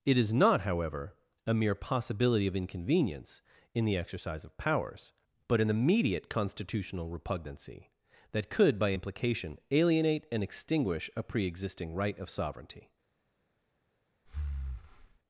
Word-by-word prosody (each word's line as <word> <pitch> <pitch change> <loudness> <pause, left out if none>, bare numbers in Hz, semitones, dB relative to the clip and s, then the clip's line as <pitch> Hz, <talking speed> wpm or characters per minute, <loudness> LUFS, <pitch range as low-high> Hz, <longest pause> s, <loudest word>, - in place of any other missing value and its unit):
It 135 -2 +5
is 110 -3 +3
not, 120 - +7
however 85 -7 -3 0.3
a 115 - +3
mere 110 -3 +2
possibility 115 -2 +1
of 95 - -3
inconvenience 95 - -1 0.3
in 115 -1 +1
the 105 -3 +2
exercise 80 -2 -6
of - - -22
powers, - - -2 0.4
but 120 -2 +4
an 110 0 +3
immediate 145 - +3
constitutional 100 -4 -4
repugnancy 85 -3 -8 0.4
that 105 -1 -2
could - - +5
by 100 -1 +2
implication 95 -3 -3
alienate 160 0 +4
and 115 -3 -1
extinguish 125 - -1
a - - -2
pre 95 - -1
existing 90 -2 -6
right 100 +1 -1
of - - -9
sovereignty. - - -7
100 Hz, 125 wpm, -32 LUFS, 90-120 Hz, 0.4 s, not